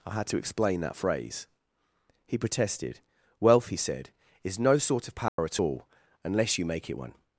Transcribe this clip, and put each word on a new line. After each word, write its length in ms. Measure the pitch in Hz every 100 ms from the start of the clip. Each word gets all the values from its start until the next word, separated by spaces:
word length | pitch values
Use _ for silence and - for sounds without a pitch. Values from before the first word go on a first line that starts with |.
I 80 | -
had 140 | 107 104
to 100 | 87
explain 440 | - - 107 90
that 140 | 82
phrase. 520 | - 92 73 58 - - _ _ _ _ _ _ _ _
He 120 | 120
protested. 640 | 117 - 104 - 64 62 _ _ _ _
"Wealth," 280 | 110 120 -
he 80 | -
said, 360 | - 67 67 _ _ _
"is 140 | 92 95
no 200 | 123 143
sort 300 | - 127 -
of 60 |
power 300 | - 113 -
at 160 | 80 -
all 300 | 82 65 - _ _ _
unless 360 | - 104 113 -
you 80 | 85
make 200 | 80 -
it 120 | 69
one. 180 | 62 - _